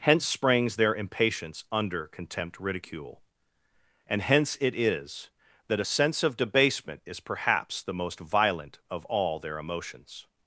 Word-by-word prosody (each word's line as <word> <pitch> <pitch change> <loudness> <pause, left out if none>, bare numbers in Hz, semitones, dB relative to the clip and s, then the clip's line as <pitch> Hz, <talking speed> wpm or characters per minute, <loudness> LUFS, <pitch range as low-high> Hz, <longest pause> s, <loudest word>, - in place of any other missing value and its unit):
Hence 155 0 +6
springs 120 -5 +3
their 110 -1 +4
impatience 100 -5 -2
under 105 -7 -2
contempt 90 0 -8
ridicule; 95 -1 -8 0.9
and 105 -1 -1
hence 145 +1 +4
it 130 -1 +2
is 110 -11 -2 0.4
that - - 0
a - - +2
sense 150 +2 +2
of 155 -7 +1
debasement 135 +3 +2
is - - -11
perhaps - - 0
the - - -6
most 90 -1 -6
violent 80 -3 +1
of - - -7
all 80 0 -1
their 75 - -7
emotions. 85 +2 -10
105 Hz, 145 wpm, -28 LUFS, 90-130 Hz, 0.9 s, Hence